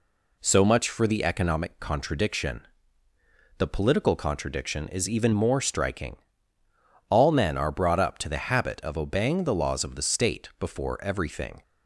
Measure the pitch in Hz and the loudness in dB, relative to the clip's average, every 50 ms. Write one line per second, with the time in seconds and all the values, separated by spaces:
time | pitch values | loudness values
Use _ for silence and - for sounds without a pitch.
0 | _ _ _ _ _ _ _ _ - - - 98 98 104 113 120 - - - - | _ _ _ _ _ _ _ _ -2 4 6 6 6 6 4 4 2 -2 -2 0
1 | 113 101 107 104 - 85 - - 92 85 80 78 87 - _ _ - - 76 71 | 0 0 2 0 0 -2 0 0 0 0 0 -2 -2 -6 _ _ -6 -4 -4 -4
2 | - - 78 71 107 107 - - - 73 58 57 - - _ _ _ _ _ _ | -4 -6 -2 -2 -2 -2 -2 -4 -4 -6 -6 -8 -14 -20 _ _ _ _ _ _
3 | _ _ _ _ _ _ _ _ _ _ - _ 92 - - - 98 113 156 208 | _ _ _ _ _ _ _ _ _ _ -4 _ -2 -2 0 0 2 4 2 4
4 | - 117 87 - - 78 73 - - 69 67 69 - - - 76 76 - - 95 | 4 2 0 2 0 -4 -4 -2 -6 -6 -6 -6 -6 -6 -6 -6 -6 -6 -4 -6
5 | 87 92 113 110 113 117 110 101 107 117 131 139 - - - - 69 65 - - | -4 -2 0 2 4 4 4 4 4 2 2 0 -2 -2 -2 -2 -2 -2 -4 -6
6 | - 62 - - _ _ _ _ _ _ _ _ _ _ _ _ _ _ _ _ | -10 -12 -12 -14 _ _ _ _ _ _ _ _ _ _ _ _ _ _ _ _
7 | _ _ 98 110 135 165 160 135 104 80 69 67 71 78 73 - 92 87 87 92 | _ _ 4 6 6 6 6 4 2 2 2 0 0 -2 0 0 2 2 4 2
8 | 92 - - - - - 76 67 - - 127 127 - - 52 - - 78 73 80 | 2 0 -2 -8 -8 -6 -6 -6 -2 0 0 0 0 -2 -6 -6 -8 -6 -4 -4
9 | 76 71 - 95 107 131 165 190 185 143 110 87 73 67 67 65 - 71 65 69 | -4 -2 -2 -2 0 0 0 0 0 0 0 2 2 0 0 -2 -4 -6 -6 -6
10 | - - - - 120 107 60 - - - _ _ 95 85 - - 67 65 62 - | -4 -4 0 0 0 0 0 -4 -12 -20 _ _ -8 -6 -6 -6 -6 -6 -6 -4
11 | - 98 95 98 87 76 - - 69 50 50 - _ _ _ _ _ | -4 -4 -2 -2 -2 -4 -4 -8 -10 -10 -10 -16 _ _ _ _ _